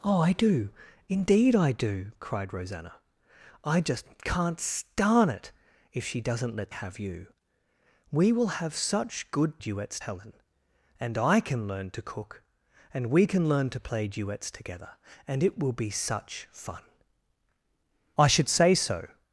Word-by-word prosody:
"Oh, 200 -3 +3
I 170 +3 +5
do; 180 - +2 0.4
indeed 200 +6 +5
I 170 -11 +4
do!" 105 -5 -4
cried 100 -3 -6
Rosanna. 90 -2 -10 0.7
"I 160 +4 +2
just 165 - -5
can't 170 -1 -1
stand 220 +1 +3
it - - -8 0.4
if - - -5
she 120 - -4
doesn't 120 0 -3
let 105 -3 -8
have 95 -1 -10
you! 95 -5 -9 0.8
We 175 +9 +5
will 235 -4 +1
have 160 -3 -5
such 205 +6 -2
good 155 +2 -1
duets, 100 -2 -7
Helen, 105 +1 -11 0.7
and 115 -1 -4
I 180 - +5
can 125 - -3
learn 95 -1 -7
to - - -9
cook, - - -12 0.5
and 125 -3 -4
we 180 +7 +7
can 185 -5 +1
learn 140 -3 +2
to 130 - -8
play 110 -4 -4
duets 100 0 -6
together 90 -1 -13 0.4
and 135 +3 -2
it 195 - +1
will 135 -5 0
be 115 -2 -5
such - - -4
fun." - - -12 1.4
"I 150 - +9
should 140 +1 +5
say 175 +1 +7
so!" 180 - 0
135 Hz, 155 wpm, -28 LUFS, -, 1.4 s, I